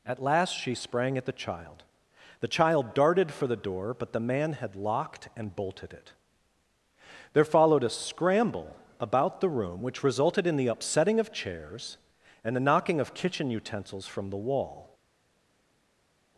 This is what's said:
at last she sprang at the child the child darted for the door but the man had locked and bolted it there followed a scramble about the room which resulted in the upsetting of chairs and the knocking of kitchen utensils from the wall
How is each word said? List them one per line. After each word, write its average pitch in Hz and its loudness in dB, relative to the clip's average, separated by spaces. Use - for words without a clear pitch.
at 127 -6
last 156 2
she 123 -4
sprang 127 -2
at 127 -4
the 135 -4
child 85 -10
the 120 -4
child 156 2
darted 165 4
for 143 -4
the 120 0
door 98 -6
but - -8
the 117 -2
man 135 -2
had 110 -8
locked 110 -4
and 104 -10
bolted - -8
it - -20
there 147 6
followed 156 6
a 117 2
scramble 165 0
about 131 0
the 190 2
room 101 -2
which 127 -6
resulted 143 2
in 165 2
the 131 2
upsetting 170 2
of 214 -4
chairs 85 -10
and 123 -2
the 127 0
knocking 156 2
of - -4
kitchen 170 -4
utensils 101 -8
from 98 -8
the 98 -8
wall 110 -6